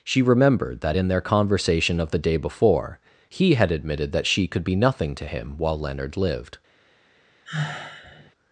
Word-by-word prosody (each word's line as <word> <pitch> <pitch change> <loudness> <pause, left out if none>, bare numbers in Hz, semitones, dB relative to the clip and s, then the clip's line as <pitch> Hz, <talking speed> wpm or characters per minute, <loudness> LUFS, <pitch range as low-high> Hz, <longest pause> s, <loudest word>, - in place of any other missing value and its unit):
She 130 - +2
remembered 125 - +3
that 80 +3 -1
in 95 0 +1
their 90 0 +1
conversation 100 -5 +2
of 80 -1 -3
the 90 - 0
day 80 +1 0
before 70 - +1 0.3
he 180 -3 +3
had 95 -9 +3
admitted 75 -2 -4
that - - -1
she 100 -3 +3
could 85 - -4
be 95 +2 -1
nothing 95 - +1
to - - -10
him 60 +3 -9
while 80 -2 -2
Leonard 70 -2 -7
lived. - - -4
85 Hz, 160 wpm, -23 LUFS, 75-105 Hz, 0.3 s, remembered